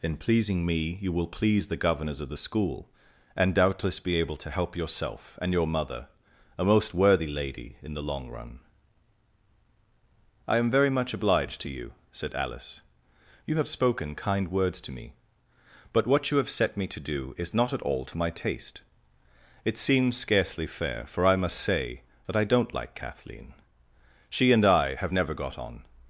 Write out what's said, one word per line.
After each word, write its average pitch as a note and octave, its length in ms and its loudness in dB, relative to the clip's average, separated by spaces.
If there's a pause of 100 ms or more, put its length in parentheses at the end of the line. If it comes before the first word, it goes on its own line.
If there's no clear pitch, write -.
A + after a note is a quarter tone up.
In D#2+ 140 -2
pleasing G2+ 480 2
me E2+ 360 0
you F#2+ 100 -2
will E2+ 160 0
please G#2 400 0
the - 100 -4
governors D2+ 440 0
of C#2 80 -6
the D2 80 -6
school, E2 520 -4 (480)
and F#2 180 2
doubtless F#2 460 2
be F2 180 0
able D#2 200 0
to - 120 -10
help F2+ 260 -4
yourself D#2 680 -6
and F2+ 100 0
your E2+ 160 2
mother, C#2+ 400 -4 (500)
a F2+ 60 0
most G2+ 320 4
worthy F#2 320 6
lady, C#2+ 560 -6
in D2+ 120 -8
the D2 80 -6
long C#2 280 -6
run." A#1 300 -12 (1900)
"I A2+ 120 2
am A#2+ 120 2
very C#3 200 4
much B2+ 240 -2
obliged F#2 480 2
to D2+ 80 -6
you," A#1+ 240 -10 (180)
said C#2 240 -8
Alice. C2 460 -6 (600)
"You D#3 120 -2
have D3+ 120 -2
spoken A#2 460 -2
kind G2 380 -2
words F#2 300 0
to - 100 -12
me; A#1 220 -12 (800)
but A#2 140 4
what C3+ 240 2
you D3 80 2
have C3 120 0
set - 260 0
me G2 100 -2
to - 140 -10
do C#2 360 -6
is E2+ 180 -6
not A#2+ 180 2
at C3 100 -6
all C2+ 220 -2
to - 140 -10
my E2+ 120 0
taste. - 520 -8 (840)
It A2 120 -2
seems B2+ 400 4
scarcely F#2 520 0
fair, A#1 400 -6
for F2+ 180 2
I F#2+ 80 8
must F#2 240 0
say C2 440 -2 (260)
that - 80 -4
I G#2+ 80 2
don't A#2+ 280 2
like A#1+ 220 -6
Kathleen. A#1 580 -12 (800)
She B2+ 220 4
and A2 120 8
I D2+ 300 6
have E2+ 200 -4
never E2 220 0
got C#2 240 -6
on. A#1 260 -12 (260)